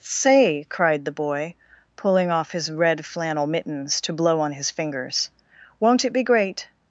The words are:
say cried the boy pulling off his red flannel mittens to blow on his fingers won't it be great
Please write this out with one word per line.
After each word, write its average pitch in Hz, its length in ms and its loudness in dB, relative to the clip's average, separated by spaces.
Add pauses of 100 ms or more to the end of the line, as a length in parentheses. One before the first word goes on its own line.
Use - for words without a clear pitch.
say 233 640 4
cried 156 380 0
the 151 60 -4
boy 147 420 -4 (420)
pulling 185 360 2
off 165 220 -2
his 160 180 -6
red 165 340 2
flannel 156 400 -2
mittens 147 560 -4
to - 120 -6
blow 165 260 2
on 151 140 -2
his 139 180 -6
fingers 139 580 -6 (500)
won't 240 260 4
it 233 80 -2
be 254 100 0
great 226 440 0 (240)